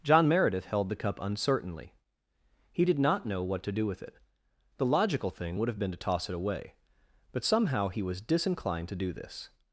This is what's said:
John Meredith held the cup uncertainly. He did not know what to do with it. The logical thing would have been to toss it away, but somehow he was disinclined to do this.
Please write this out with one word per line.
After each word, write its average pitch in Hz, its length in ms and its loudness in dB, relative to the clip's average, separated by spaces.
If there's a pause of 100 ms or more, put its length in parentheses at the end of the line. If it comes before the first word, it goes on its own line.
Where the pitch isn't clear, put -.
John 156 240 6
Meredith 147 380 4
held 101 240 0
the 104 60 -2
cup - 260 -4
uncertainly. 98 720 -2 (760)
He 175 140 2
did 170 120 4
not 147 300 2
know 95 160 0
what 92 200 -2
to 104 80 -4
do 110 140 0
with 98 160 -4
it. - 140 -14 (600)
The 139 80 0
logical 151 440 2
thing 90 300 -4
would 113 100 0
have 104 120 -6
been 98 120 -2
to 87 60 -6
toss 90 320 -2
it 90 60 -4
away, 92 400 -4 (580)
but 123 100 -4
somehow 135 460 2
he 104 120 -4
was 92 200 -4
disinclined 107 680 -2
to 104 60 -6
do 90 180 -2
this. - 360 -12 (240)